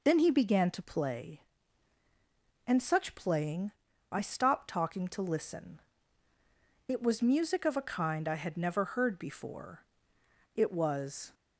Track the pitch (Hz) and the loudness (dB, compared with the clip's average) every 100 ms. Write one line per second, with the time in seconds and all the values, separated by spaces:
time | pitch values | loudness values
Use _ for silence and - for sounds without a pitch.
0 | 277 330 339 269 208 196 180 - - - | 6 6 6 4 4 4 4 0 -6 -2
1 | 139 120 160 156 _ _ _ _ _ _ | -2 -4 -10 -16 _ _ _ _ _ _
2 | _ _ _ _ _ _ - 254 - 359 | _ _ _ _ _ _ 0 0 4 0
3 | - - 190 160 151 165 202 _ _ _ | 0 -6 -2 0 -2 -4 -6 _ _ _
4 | _ 202 - - 254 277 - 180 165 196 | _ -6 -6 0 0 0 -2 -2 -2 -4
5 | 180 - 185 160 - - 180 156 _ _ | -6 -6 -4 -4 -4 -14 -14 -20 _ _
6 | _ _ _ _ _ _ _ _ - 254 | _ _ _ _ _ _ _ _ -6 0
7 | 233 220 240 285 330 359 311 277 269 - | 2 4 4 4 2 0 0 -2 -4 -2
8 | 160 156 156 156 165 156 175 175 196 - | -2 0 -2 -2 -4 -2 -2 0 -2 0
9 | 247 185 - - - - - 175 _ _ | 0 -2 -10 -10 -12 -10 -14 -18 _ _
10 | _ _ _ _ _ - 220 175 156 139 | _ _ _ _ _ -2 0 2 0 -2
11 | 139 - - _ _ | -6 -12 -16 _ _